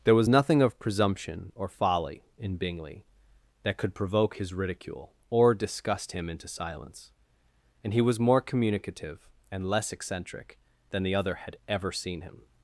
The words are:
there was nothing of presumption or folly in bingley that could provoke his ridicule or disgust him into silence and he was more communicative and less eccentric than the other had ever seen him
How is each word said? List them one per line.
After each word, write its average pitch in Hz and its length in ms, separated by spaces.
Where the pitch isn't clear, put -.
there 113 120
was 113 120
nothing 139 340
of 120 180
presumption 95 760
or 95 120
folly 87 540
in 98 180
bingley 85 480
that 101 120
could 98 180
provoke 104 440
his 92 160
ridicule 90 580
or 117 240
disgust - 580
him 85 180
into 82 180
silence - 640
and - 80
he 117 80
was 120 180
more 123 220
communicative 104 880
and 95 160
less 107 240
eccentric - 680
than 95 140
the 95 100
other 95 220
had - 220
ever 95 240
seen 87 300
him - 200